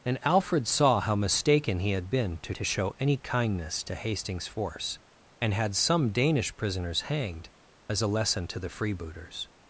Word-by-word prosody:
And 125 +1 0
Alfred 175 - +3
saw 135 -2 +5
how 105 - 0
mistaken 110 +3 +3
he 100 +3 0
had 95 -2 -3
been 100 -10 -1
to - - -7
to - - -5
show - - -1
any 140 +1 +2
kindness 105 -11 -2
to - - -7
Hastings' 100 -4 -4
force, - - -5 0.4
and 110 -4 +1
had 105 -2 -1
some 155 - +4
Danish 135 +3 +2
prisoners 90 -5 -2
hanged 105 - -5 0.4
as 110 0 0
a 110 - +1
lesson 105 -4 +1
to - - -6
the 90 -1 -7
freebooters. 85 -6 -7
105 Hz, 175 wpm, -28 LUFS, 95-130 Hz, 0.4 s, saw